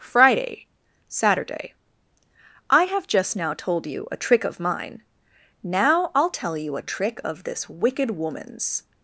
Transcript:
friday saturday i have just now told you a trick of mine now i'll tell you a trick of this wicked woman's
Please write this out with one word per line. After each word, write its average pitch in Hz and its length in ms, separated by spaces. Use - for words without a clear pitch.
friday - 640
saturday - 640
i 320 160
have 370 220
just 185 300
now 160 180
told 170 320
you 147 240
a - 60
trick - 300
of - 120
mine 175 440
now 254 520
i'll 311 160
tell 165 260
you 151 220
a - 100
trick 220 340
of 156 220
this - 240
wicked 233 440
woman's - 720